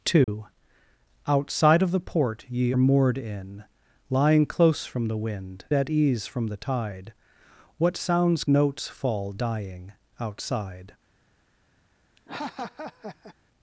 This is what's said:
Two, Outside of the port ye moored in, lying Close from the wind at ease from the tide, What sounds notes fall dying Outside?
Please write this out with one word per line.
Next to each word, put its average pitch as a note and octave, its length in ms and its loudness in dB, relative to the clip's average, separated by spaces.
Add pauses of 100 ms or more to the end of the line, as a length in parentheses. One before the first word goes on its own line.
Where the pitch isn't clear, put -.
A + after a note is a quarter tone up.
Two, A2 420 2 (800)
Outside D3+ 560 4
of F3+ 80 0
the F#3 80 0
port C#3 500 -2
ye B2 260 0
moored C3 420 4
in, G2+ 460 -10 (440)
lying D3 380 4
Close - 400 2
from A#2 220 -4
the A2 100 -2
wind F#2+ 540 -8
at C#3 180 0
ease D3 360 2
from A#2 220 -4
the G#2 100 -6
tide, A2 560 -6 (640)
What F3 180 0
sounds F3 500 0
notes C#3+ 400 2
fall G2+ 460 -6
dying G2 600 -6 (280)
Outside? G2+ 760 -8 (2750)